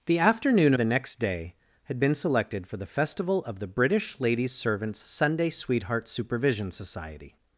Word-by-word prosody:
The 170 0 +4
afternoon 220 - +5
the 120 - +1
next 125 +3 0
day 90 -7 -4 0.3
had 135 -3 -7
been 140 +3 +3
selected 115 - -1
for 95 +4 -11
the 100 - -9
Festival 180 - -1
of 115 -6 -9
the 105 - -7
British 135 - 0
Ladies' 120 +1 +1
Servants' 110 -4 -2
Sunday 160 +2 +2
Sweetheart 120 -7 -1
Supervision 115 -3 -1
Society. 80 -6 -7
120 Hz, 160 wpm, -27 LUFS, 105-150 Hz, 0.3 s, afternoon